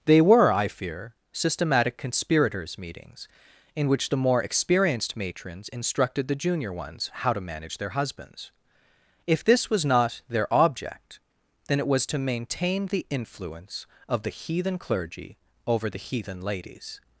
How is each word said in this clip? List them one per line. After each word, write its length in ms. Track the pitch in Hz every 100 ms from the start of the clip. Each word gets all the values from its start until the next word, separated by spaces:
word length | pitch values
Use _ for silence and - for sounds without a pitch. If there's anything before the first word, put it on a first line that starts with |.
They 160 | - 156
were, 300 | 165 233 156
I 160 | 98 104
fear, 460 | - 92 80 113 _ _
systematic 640 | - 165 - 165 131 120 -
conspirators' 800 | 127 - - 156 120 101 80 -
meetings, 500 | 87 78 - 78 - _ _ _ _
in 120 | - 143
which 220 | 135 -
the 80 | 135
more 240 | 131 123
experienced 760 | - - - 180 190 120 -
matrons 540 | 113 95 - 92 87 -
instructed 580 | 120 117 - 131 - 131
the 80 |
junior 380 | 139 175 175 110
ones 380 | 87 73 80 -
how 200 | - 127
to 80 | 113
manage 360 | 90 78 80 -
their 140 | 101
husbands. 600 | 113 143 - - - - _ _ _ _ _ _ _ -
If 160 | 160
this 260 | - 247 -
was 160 | 208
not 360 | 147 123 120 - _
their 240 | 117 107
object, 680 | 123 160 127 - - _ - _ _ _ _ -
then 120 | 143
it 80 | 135
was 180 | 131 -
to 100 | 147
maintain 680 | 135 120 117 - 180 190 196
the 180 | 196 -
influence 760 | 135 113 - 87 82 92 - - _ -
of 140 | 120
the 80 | 107
heathen 480 | - - 170 185 185
clergy 580 | - 101 85 - 87 - _ _ -
over 220 | 117 107
the 100 | 117
heathen 420 | - 127 98 92
ladies. 600 | 92 98 - - - - _ _